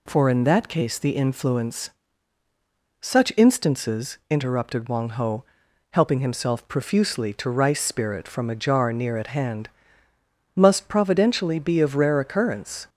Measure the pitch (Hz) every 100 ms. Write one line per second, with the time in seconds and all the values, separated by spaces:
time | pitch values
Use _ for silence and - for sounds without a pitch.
0 | - 156 135 123 123 185 - 160 117 -
1 | 147 139 135 131 135 123 117 - - _
2 | _ _ _ _ _ _ _ _ _ _
3 | - 247 - - 233 - 160 135 - 110
4 | 127 - _ 151 131 127 117 123 113 117
5 | 117 113 117 110 - _ _ _ _ 175
6 | 156 135 131 117 127 120 _ 143 - 202
7 | 202 - 110 - 127 123 139 147 - -
8 | 107 101 - - 117 110 139 135 120 117
9 | 123 113 107 143 127 110 110 _ _ _
10 | _ _ _ _ _ - 196 190 - 214
11 | 196 185 220 - 170 160 147 170 151 139
12 | 147 147 135 190 226 104 - - -